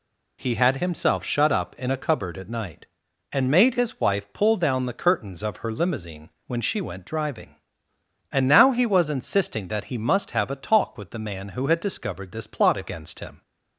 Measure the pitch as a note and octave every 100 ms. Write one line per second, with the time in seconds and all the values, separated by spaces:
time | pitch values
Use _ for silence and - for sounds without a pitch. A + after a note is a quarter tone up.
0 | _ _ _ _ B2+ A#2 B2+ C3+ F3+ F3
1 | D3+ F#2+ - - D3+ G#2+ F2+ - B2+ C3
2 | - D3 F#2 E2 F#2 A#2 G2 D2+ - _
3 | _ _ _ C#3+ C3 D#3 B3 A#3+ A#3+ -
4 | A2 G2+ - - G#3+ G#3+ D#3 C3 B2+ -
5 | F3 F#3 G#2 F2 G#2+ G2+ A2+ A2+ F3+ B2+
6 | F2 D#2 D#2 _ - A#2+ - G#3+ A#2+ F2+
7 | F2 D#3 D3+ G2+ D#2 _ _ _ _ _
8 | _ _ _ C#3 C3 D#3 C4 A#3+ A#3+ F#3+
9 | D3+ C#3 - G3 F#3 A2 F#2 G#2+ - A#2+
10 | A2+ F#3+ - A2+ G#2 C#3 - A3 C#3+ -
11 | G2 A2 G#2+ G2 G2+ A#2 C3+ E3 G3+ -
12 | G#2 F#2 F#2+ A2 - - G3 A2 F2 E2+
13 | D#2 - E2+ - _ _ _